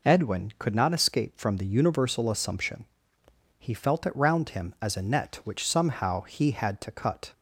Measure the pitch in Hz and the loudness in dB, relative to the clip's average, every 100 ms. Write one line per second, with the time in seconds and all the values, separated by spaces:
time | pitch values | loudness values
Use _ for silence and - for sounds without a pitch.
0 | 143 180 135 92 98 - 117 107 143 170 | 6 6 4 -2 -4 -6 -2 2 2 2
1 | - - 107 - 110 95 95 110 170 143 | 0 0 -4 -4 -2 0 0 2 4 2
2 | 127 - 117 107 - 95 - - - _ | 0 0 -2 -2 -4 -4 -6 -6 -16 _
3 | _ _ _ _ _ _ - 110 139 160 | _ _ _ _ _ _ -8 -2 0 0
4 | 180 139 147 165 156 98 87 - 107 98 | -2 2 4 4 0 -6 -8 -6 -4 -2
5 | 95 135 - - - - - 165 170 - | 0 0 -2 -10 -10 -6 0 2 2 0
6 | 92 92 - - 147 117 107 101 - - | -2 -2 -6 -2 -2 0 -4 -4 -12 -4
7 | 104 - - _ | -4 -4 -14 _